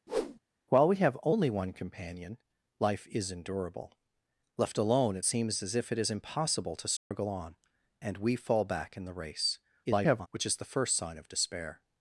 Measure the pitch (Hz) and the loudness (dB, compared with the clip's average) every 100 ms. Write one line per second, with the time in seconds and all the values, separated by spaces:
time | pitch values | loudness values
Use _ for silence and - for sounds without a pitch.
0 | - - - - _ _ _ 131 156 196 | -2 -2 -2 -12 _ _ _ 6 6 6
1 | 165 127 151 220 147 101 92 - 90 - | 4 4 0 2 2 2 -2 -6 -10 -8
2 | 87 87 87 113 _ _ _ _ 107 101 | -10 -10 -12 -14 _ _ _ _ 0 0
3 | - 120 98 90 82 98 90 90 - _ | -4 -4 -4 -8 -4 -4 -4 -8 -14 _
4 | _ _ _ _ _ - 107 - 107 127 | _ _ _ _ _ -2 0 2 4 4
5 | 120 95 - 117 113 98 95 120 - 113 | 4 2 0 0 -2 -4 -2 -2 -2 -2
6 | 104 104 - - - - 85 82 - - | -2 -4 -4 -4 -2 -2 -4 -6 -4 -6
7 | _ 104 104 95 82 82 _ _ _ _ | _ -4 -4 -4 -8 -14 _ _ _ _
8 | 107 92 110 123 - 110 95 87 80 - | -8 -2 0 0 2 2 2 -2 -4 -8
9 | 92 90 78 - - - _ _ - 101 | -10 -8 -8 -2 -2 -4 _ _ 2 4
10 | 101 117 95 - 104 - - 135 123 - | 4 2 0 -4 -2 -2 -2 -2 0 0
11 | 85 80 76 - - 87 80 - _ _ | -2 -10 -8 -4 -4 -4 -8 -12 _ _